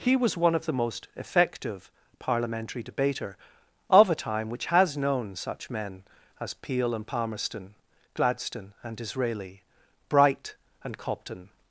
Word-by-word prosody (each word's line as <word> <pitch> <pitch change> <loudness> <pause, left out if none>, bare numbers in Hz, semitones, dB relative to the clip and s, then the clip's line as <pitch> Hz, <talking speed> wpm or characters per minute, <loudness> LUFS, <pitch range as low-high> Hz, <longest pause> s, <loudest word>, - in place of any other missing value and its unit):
He 255 +1 +5
was 250 -3 +2
one 170 -1 +4
of 165 - -1
the 160 - -1
most 120 -3 -2
effective - - 0 0.3
Parliamentary 115 0 -2
debater 135 -6 -2 0.5
of 195 +1 +10
a 165 - +3
time 110 -4 -3
which 120 +2 -5
has 175 -4 +4
known 130 -8 -1
such 90 - -7
men 100 -3 -6 0.4
as - - -6
Peel 125 -3 -1
and 110 -1 -7
Palmerston, 110 -4 -4 0.4
Gladstone 115 -4 -1
and 115 -2 -8
Disraeli, 105 -4 -4 0.5
Bright 140 -1 +4 0.3
and - - -7
Cobden. 90 +1 -7
120 Hz, 140 wpm, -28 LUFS, 110-140 Hz, 0.5 s, of